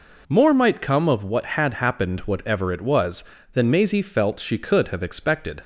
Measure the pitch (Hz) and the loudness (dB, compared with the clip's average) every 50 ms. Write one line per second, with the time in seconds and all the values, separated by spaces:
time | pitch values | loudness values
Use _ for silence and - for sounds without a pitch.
0 | - - - - - - 135 208 285 311 294 262 254 226 - - - - 143 147 | -20 -20 -20 -20 -6 0 4 4 6 6 6 4 4 2 2 0 -2 0 0 2
1 | 165 165 131 101 101 95 107 123 - - - - 151 143 120 - 123 123 123 - | 4 2 0 0 -2 -2 -2 -2 -2 -2 -2 0 0 0 -2 -2 -2 -2 0 0
2 | 95 87 90 92 - - 98 92 - 113 110 92 92 92 90 85 92 123 147 127 | -2 -2 -2 -4 -2 -4 -4 -4 -2 -4 -2 -2 0 -2 -2 -4 -2 0 0 2
3 | 90 90 87 - - - - - - _ - 131 120 117 139 180 214 180 214 202 | 0 0 -4 -10 -12 -14 -20 -20 -20 _ 0 0 2 2 4 2 2 2 0 -2
4 | 185 - - - 104 104 107 - - - 117 104 - - 202 185 131 - - 87 | -2 -2 -2 0 0 0 -2 -4 -6 -4 -4 -4 0 0 2 2 2 0 -4 -6
5 | 90 85 - - - 147 156 151 - 95 76 76 - | -6 -8 -8 -6 -2 -2 -4 -2 -4 -12 -12 -10 -14